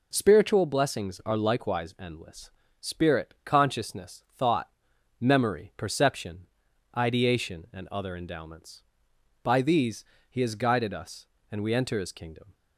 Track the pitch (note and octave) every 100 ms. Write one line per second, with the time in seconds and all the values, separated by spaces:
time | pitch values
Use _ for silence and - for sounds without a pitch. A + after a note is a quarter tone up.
0 | _ - G3 G#3+ G#3 G3+ E3+ C3+ C#3 A#2
1 | G2 F2+ - A2 G#2+ A#2+ - F2 E2+ -
2 | F2+ D#2+ - - - _ _ _ - -
3 | D#3+ B2 - _ - C#3+ C#3 B2 G#2+ G2+
4 | F2 - _ - B2 G#2 - _ _ _
5 | _ _ A#2+ C#3 A#2 D#2 F#2+ - G#2+ -
6 | C#3 - F2+ E2+ F2+ _ _ _ _ B2
7 | A#2+ B2 B2 B2 - F2 - F#2+ F#2 G2+
8 | F#2+ F2 F2 E2+ D#2+ D#2+ - - _ _
9 | _ _ _ _ B2 B2+ C3 E3+ A#2+ G2+
10 | - _ _ B2+ A#2+ G#2+ A#2+ B2 A2+ F2
11 | E2 - _ _ _ G#2+ G#2+ A#2 B2+ A2+
12 | F2+ - E2 D#2 - _ _